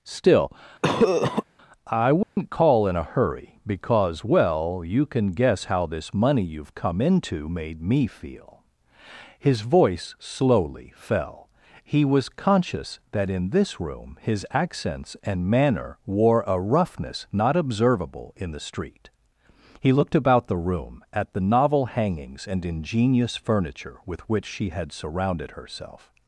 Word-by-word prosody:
Still, -, -, +4 dB, 1.3 s
I 115 Hz, +4 st, +2 dB
wouldn't 200 Hz, +3 st, 0 dB
call 115 Hz, -11 st, +5 dB
in 90 Hz, -, -1 dB
a 85 Hz, -, -1 dB
hurry, -, -, -3 dB
because, 100 Hz, -3 st, 0 dB
well, 85 Hz, +3 st, +2 dB
you 120 Hz, -, +1 dB
can 120 Hz, -8 st, -1 dB
guess 105 Hz, +1 st, +1 dB
how 90 Hz, -2 st, 0 dB
this 80 Hz, -1 st, -9 dB
money 120 Hz, +4 st, +3 dB
you've 75 Hz, -4 st, -9 dB
come 95 Hz, -3 st, -3 dB
into 170 Hz, -, +1 dB
made 80 Hz, -1 st, -7 dB
me 120 Hz, -, +1 dB
feel." -, -, -18 dB, 0.7 s
His 135 Hz, -5 st, +2 dB
voice 180 Hz, -, +3 dB
slowly 85 Hz, -, 0 dB
fell; -, -, -5 dB, 0.3 s
he 150 Hz, 0 st, +2 dB
was 140 Hz, -2 st, +2 dB
conscious 195 Hz, -2 st, 0 dB
that 100 Hz, -2 st, -1 dB
in 95 Hz, -1 st, -3 dB
this 200 Hz, -, +1 dB
room 75 Hz, -2 st, -10 dB
his 110 Hz, -4 st, -3 dB
accents -, -, -4 dB
and 95 Hz, -2 st, -3 dB
manner 120 Hz, -, +2 dB
wore 115 Hz, +3 st, +4 dB
a 95 Hz, -1 st, +1 dB
roughness 155 Hz, -, -1 dB
not 105 Hz, -, +2 dB
observable 115 Hz, -, 0 dB
in 90 Hz, -4 st, -8 dB
the 75 Hz, -, -11 dB
street. -, -, -11 dB, 0.7 s
He 135 Hz, -, +4 dB
looked 145 Hz, +5 st, +3 dB
about 125 Hz, -5 st, +5 dB
the 95 Hz, -, -1 dB
room 85 Hz, -9 st, -5 dB
at -, -, -4 dB
the 100 Hz, -, -3 dB
novel 130 Hz, +8 st, +4 dB
hangings 80 Hz, -, -5 dB
and 95 Hz, -3 st, -4 dB
ingenious 115 Hz, -, +1 dB
furniture 100 Hz, -, -3 dB
with -, -, -11 dB
which -, -, -1 dB
she -, -, -5 dB
had -, -, -7 dB
surrounded 90 Hz, 0 st, -5 dB
herself. -, -, -15 dB
100 Hz, 140 wpm, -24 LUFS, 85-130 Hz, 1.3 s, call